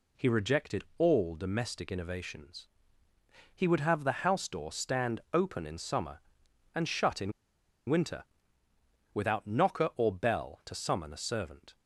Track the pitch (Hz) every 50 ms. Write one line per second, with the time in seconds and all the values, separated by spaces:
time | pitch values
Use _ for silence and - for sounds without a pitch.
0 | _ _ _ _ - 127 117 113 101 - 135 151 - - - 95 - - - -
1 | 165 170 160 117 90 82 82 80 95 95 98 113 123 - - - 90 - 98 90
2 | 85 85 90 90 87 - - 78 73 - - - - _ _ _ _ _ _ _
3 | _ _ _ _ _ _ _ - - _ _ - 190 175 170 156 143 160 170 151
4 | 139 135 123 - - 175 196 185 - - - 85 73 80 - - - - 131 127
5 | 123 120 117 110 - _ - 165 98 - - - 80 76 80 85 - - - 127
6 | 90 71 71 - _ _ _ _ _ _ _ _ _ _ _ 160 170 - - -
7 | - 156 - - 98 95 - _ _ _ _ _ _ _ _ _ _ 117 147 180
8 | 156 - - - - _ _ _ _ _ _ _ _ _ _ _ _ _ _ _
9 | _ _ _ 107 98 110 107 101 - 104 104 127 185 190 - - 160 151 - -
10 | 117 110 95 90 - 120 110 82 64 67 - _ _ - - - - - 139 98
11 | 80 73 73 - - - 120 110 95 73 69 69 _ - _ _ _